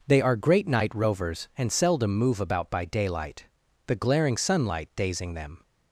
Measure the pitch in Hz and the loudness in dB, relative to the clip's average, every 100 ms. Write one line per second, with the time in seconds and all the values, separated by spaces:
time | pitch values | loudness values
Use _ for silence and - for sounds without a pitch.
0 | - 139 127 117 113 190 202 120 107 107 | 4 4 4 2 4 2 4 0 0 0
1 | 110 98 85 82 - - 120 - 175 160 | 0 0 -4 -6 -10 -6 -2 2 2 2
2 | 107 101 127 107 90 90 85 90 87 110 | 0 2 0 0 -2 -2 -2 -6 -4 -2
3 | 98 82 76 - - _ _ _ - 113 | -2 -2 -8 -12 -20 _ _ _ -6 -2
4 | 117 147 151 113 - 190 110 82 78 - | 2 2 2 0 0 0 0 -4 -8 -4
5 | 95 87 87 82 76 82 _ _ _ | -4 -2 -8 -8 -12 -16 _ _ _